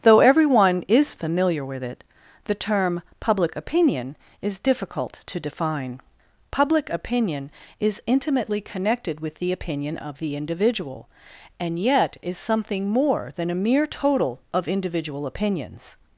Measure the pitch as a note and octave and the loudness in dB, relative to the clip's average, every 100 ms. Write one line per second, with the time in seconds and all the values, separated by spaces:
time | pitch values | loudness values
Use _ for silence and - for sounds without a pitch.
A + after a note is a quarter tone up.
0 | A3+ A3 A3+ C#4 D4+ B3 F#3+ F3+ - B3 | 8 8 8 6 4 6 4 2 4 4
1 | F#3+ - D#3+ E3+ F#3 D#3+ C3+ C3+ B2 - | 4 -2 -2 2 2 0 -4 -6 -6 -8
2 | - _ - - - G3+ - G#3 F#3 F3 | -18 _ -20 -14 -6 -4 0 0 0 -2
3 | - _ - G3 E3+ - - E4 E4 C#3 | -8 _ -2 0 0 -2 -2 2 4 2
4 | B2 D3+ _ _ G#3 G3 C4+ B3+ - - | -6 -12 _ _ -6 -2 0 0 -2 -6
5 | B2+ - - F3 D3+ - D#3+ D3+ C3 B2 | -6 -8 -10 -8 -8 -4 -2 -2 -6 -10
6 | _ _ _ _ _ - C#4+ D#4+ D4 - | _ _ _ _ _ -2 2 0 0 -6
7 | - B3 G#3+ C#3+ C#3 - - _ G#3+ G3 | -2 -2 0 -2 -8 -14 -20 _ -2 -2
8 | - C4 D4+ C4+ G#3 G#3 G#3 F#3 G3 A#3 | 0 0 2 -2 0 -4 -6 -4 -2 -2
9 | - D3+ D#3 - F3+ F#3 - C#3+ C#3+ E3 | -4 -6 -8 -4 -4 -2 -4 -4 -4 -6
10 | D3 C#3 D#3 C#3+ D3+ E3+ A3 A3+ C#3+ B2 | -10 -8 -6 -4 -6 0 0 0 -8 -12
11 | - _ - - - _ E3+ E3+ G#3+ C#4 | -16 _ -20 -20 -20 _ -4 -2 2 2
12 | E3 - F3+ F3+ - A3 G3+ G3 G3 A3+ | 2 -2 -8 -8 -2 -2 -2 -4 0 2
13 | D4 E3+ G#2+ D#3+ E3+ F3 G#3+ C4+ D4+ - | 2 0 -2 -6 -4 0 2 2 0 0
14 | C#4+ C4+ C#3+ A#2+ _ F3 F3 G3 F3 E3+ | 0 2 0 -4 _ -4 -2 -2 -2 -4
15 | D#3 C#3+ D3 - G#3 F#3 G#2+ F#2+ - - | -4 -6 -6 -2 -2 -2 -6 -12 -16 -18
16 | _ | _